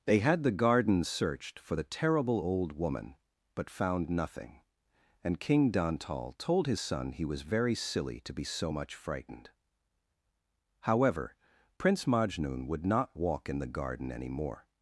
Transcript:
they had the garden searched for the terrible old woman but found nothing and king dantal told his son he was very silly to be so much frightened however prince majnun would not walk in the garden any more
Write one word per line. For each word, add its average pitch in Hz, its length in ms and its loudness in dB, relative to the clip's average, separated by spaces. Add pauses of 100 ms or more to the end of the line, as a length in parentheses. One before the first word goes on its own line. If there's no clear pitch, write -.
they 107 140 6
had 151 240 2
the 135 80 4
garden 110 520 4
searched - 560 -4
for - 160 -4
the 78 100 0
terrible 143 560 0
old 90 340 0
woman 67 440 -4 (380)
but - 140 -6
found 90 400 -2
nothing 80 520 -4 (640)
and 87 180 -2
king 147 300 4
dantal 80 680 -2
told 170 280 0
his 123 140 -2
son 65 360 -4
he 82 100 -4
was 73 180 -4
very 110 340 0
silly 65 460 -6
to - 120 -12
be 71 100 -6
so 80 300 -4
much 73 240 -6
frightened 65 560 -10 (1300)
however 113 560 2 (400)
prince 190 300 2
majnun 82 600 0
would 80 200 -2
not 117 280 2
walk 80 340 -2
in 69 100 -2
the 67 80 -4
garden 64 440 -6
any 62 180 -6
more 67 380 -6 (160)